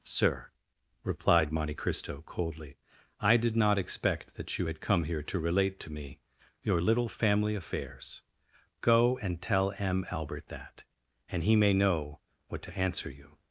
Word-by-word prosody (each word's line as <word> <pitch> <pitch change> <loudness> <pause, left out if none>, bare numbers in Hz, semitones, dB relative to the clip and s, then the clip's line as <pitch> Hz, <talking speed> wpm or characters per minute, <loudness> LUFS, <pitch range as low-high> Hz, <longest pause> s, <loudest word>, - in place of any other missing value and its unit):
"Sir," - - +1 0.5
replied 80 -3 +3
Monte 75 -1 -2
Cristo 70 0 -3
coldly, 80 -4 -5 0.4
"I 110 +4 +6
did 115 -1 0
not 105 -2 +4
expect 95 - -2
that - - -5
you - - -1
had 80 -1 -4
come 90 -5 +2
here 80 -1 -3
to 95 - -2
relate 95 +4 +1
to - - -8
me 75 -3 -9 0.4
your 85 - +2
little 115 +7 +2
family 105 -1 +2
affairs. 95 -6 -6 0.6
Go 120 +2 +5
and 90 -8 -4
tell 95 0 +1
M. 95 -2 0
Albert 80 -2 -5
that, - - -12 0.5
and 85 -2 -2
he 110 - +6
may 105 -2 +5
know 80 -7 +1 0.3
what - - -7
to 90 +2 -11
answer 95 -1 0
you." 70 +3 -16
90 Hz, 160 wpm, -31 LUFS, 80-105 Hz, 0.6 s, I